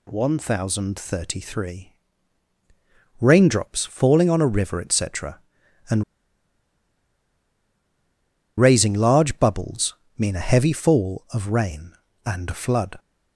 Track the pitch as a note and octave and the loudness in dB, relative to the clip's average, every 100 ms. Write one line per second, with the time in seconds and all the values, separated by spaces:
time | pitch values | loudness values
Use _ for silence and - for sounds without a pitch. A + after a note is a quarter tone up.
0 | - G#2 C3 D#3 - G2+ F#2+ G2+ G2 G2 | -10 -4 -2 -2 -2 -4 -4 -4 -6 -8
1 | - F#2+ E2+ G2+ - A2 F#2 F2+ F#2+ _ | -8 -8 -6 -10 -8 -8 -8 -12 -18 _
2 | _ _ _ _ _ _ _ _ _ _ | _ _ _ _ _ _ _ _ _ _
3 | _ - A#2 F3 F3+ G#2 - - - - | _ 0 4 6 6 2 -4 -8 -10 0
4 | C3 D#3 F3 E3 D3 G#2 F#2+ F2 - - | 2 4 4 2 0 0 -2 -6 -4 -4
5 | E2+ - D2 - _ _ _ _ - A2 | -4 -8 -12 -14 _ _ _ _ -4 -2
6 | G#2 _ _ _ _ _ _ _ _ _ | -2 _ _ _ _ _ _ _ _ _
7 | _ _ _ _ _ _ _ _ _ _ | _ _ _ _ _ _ _ _ _ _
8 | _ _ _ _ _ - B2+ B2 G#2+ G2+ | _ _ _ _ _ 2 4 6 2 2
9 | A2+ C#3+ D3+ - A2+ F#2+ - A2+ - _ | 4 4 2 2 0 0 -10 -8 -8 _
10 | _ - G#2 F#2 - B2+ D3 - - D3 | _ -6 -4 -4 2 2 2 0 2 2
11 | F#2+ F#2+ _ A2 G2+ A2+ G2+ D2+ E2+ _ | 0 -8 _ -8 -4 -2 -4 -8 -18 _
12 | _ _ - F#2 F2 - - B2 F#2 - | _ _ -8 -6 -8 -8 -2 -2 -4 -10
13 | _ _ _ | _ _ _